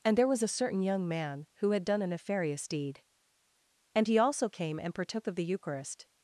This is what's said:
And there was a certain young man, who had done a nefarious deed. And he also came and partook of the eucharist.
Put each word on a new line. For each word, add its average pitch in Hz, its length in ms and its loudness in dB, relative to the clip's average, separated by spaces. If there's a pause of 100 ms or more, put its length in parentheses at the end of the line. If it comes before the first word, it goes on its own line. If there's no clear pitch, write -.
And 220 140 6
there 247 100 6
was 262 140 2
a 220 60 2
certain 196 340 -2
young 190 260 0
man, 151 480 -4
who 208 160 0
had 202 140 0
done 208 160 0
a 190 60 -2
nefarious 170 600 -2
deed. 143 360 -6 (920)
And 220 120 2
he 220 120 4
also 247 300 2
came 156 300 -4
and 170 160 -6
partook 202 320 -4
of 185 100 -4
the 180 80 -2
eucharist. 156 640 -6 (180)